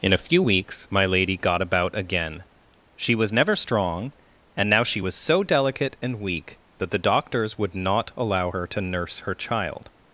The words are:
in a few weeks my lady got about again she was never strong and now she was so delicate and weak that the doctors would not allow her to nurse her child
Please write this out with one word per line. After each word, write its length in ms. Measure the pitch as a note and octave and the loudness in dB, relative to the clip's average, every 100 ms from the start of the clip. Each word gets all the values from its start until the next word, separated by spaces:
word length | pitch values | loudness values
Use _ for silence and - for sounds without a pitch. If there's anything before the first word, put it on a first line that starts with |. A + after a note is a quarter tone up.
in 120 | F#2+ | 4
a 40 | F#2+ | 2
few 240 | - E3+ | 2 2
weeks 480 | D3+ F#2 F#2+ - - | 4 2 0 -12 -2
my 160 | G2 | 2
lady 320 | F#2+ F#2 F#2 F#2 | 4 2 2 0
got 240 | F#2+ F2 | 0 0
about 320 | F2+ F#2 F2 | 0 0 0
again 500 | G#2+ F2+ F#2 D#2+ D#2+ - _ _ _ _ | -4 -4 -4 -4 -8 -16 _ _ _ _
she 200 | - - | -8 -2
was 180 | A2+ G#2+ | 2 2
never 220 | A2+ E3+ | 2 2
strong 580 | G#3 - A2+ F#2 E2+ B2+ - _ _ _ | 0 0 0 0 -2 -6 -12 _ _ _
and 140 | - G2+ | -2 4
now 140 | G#2+ | 4
she 180 | A#2+ G#2+ | 4 0
was 160 | F#2+ | -4
so 280 | - - F3 | -2 2 2
delicate 540 | G3 D3+ C3+ - C#3 - | 4 2 2 0 -4 -4
and 200 | B2+ A2+ | -8 -4
weak 380 | G2+ E2+ - - _ _ | -4 -4 -8 -20 _ _
that 140 | F#2 | -2
the 80 | G#2 | 0
doctors 580 | G2+ A2 - B2 A2 - | 2 2 0 -2 -2 -2
would 160 | G2 | -4
not 380 | F#2+ F#2 G#2 - | 0 0 0 0
allow 360 | - A2+ F#2 F2+ | -4 0 0 0
her 180 | F2+ F2 | -4 -4
to 140 | - | -4
nurse 400 | F#2 F2+ F2 - | -2 -4 -4 -6
her 140 | - | -8
child 560 | F#2 - A2+ E2+ - - _ _ | -8 -4 -2 -2 -8 -16 _ _